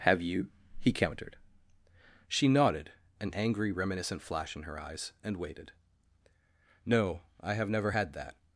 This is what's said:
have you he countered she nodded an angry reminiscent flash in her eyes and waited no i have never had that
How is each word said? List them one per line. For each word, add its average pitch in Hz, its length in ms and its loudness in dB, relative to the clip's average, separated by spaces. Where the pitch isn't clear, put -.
have 90 140 6
you 87 300 -2
he 123 120 4
countered - 460 -2
she - 200 2
nodded 131 440 4
an 98 160 -4
angry 104 360 0
reminiscent 92 520 -4
flash 80 340 -6
in 78 60 -10
her 76 180 -10
eyes 76 320 -10
and 104 140 -4
waited 85 380 -10
no 101 380 2
i 104 140 -2
have 110 120 0
never 107 240 0
had 98 240 0
that 69 240 -12